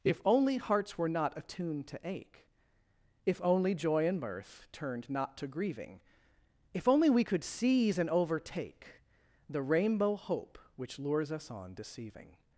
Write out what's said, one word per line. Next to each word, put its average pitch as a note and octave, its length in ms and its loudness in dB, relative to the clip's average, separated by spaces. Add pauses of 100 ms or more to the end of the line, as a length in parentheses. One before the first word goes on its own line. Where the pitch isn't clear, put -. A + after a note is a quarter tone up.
If F3 220 0
only C4+ 320 4
hearts G#3 400 0
were E3 120 0
not D#3+ 280 -2
attuned D#3+ 500 -6
to - 160 -12
ache, - 440 -12 (760)
If F3+ 180 2
only F#3 320 4
joy D#3 320 2
and F#3 120 0
mirth G2 520 -8
turned B2 380 -8
not C3+ 280 -4
to D3 100 -8
grieving, C#3 540 -8 (720)
If - 140 0
only D4 220 6
we A#3+ 140 6
could F3+ 220 0
seize A#3 560 2
and E3+ 100 0
overtake D#3+ 920 -2 (480)
The C#3+ 120 -2
rainbow G3+ 540 2
Hope F3+ 420 -6 (200)
which B2+ 220 -10
lures C#3+ 320 0
us D#3 200 -8
on F#2 240 -12
deceiving G#2+ 640 -14 (200)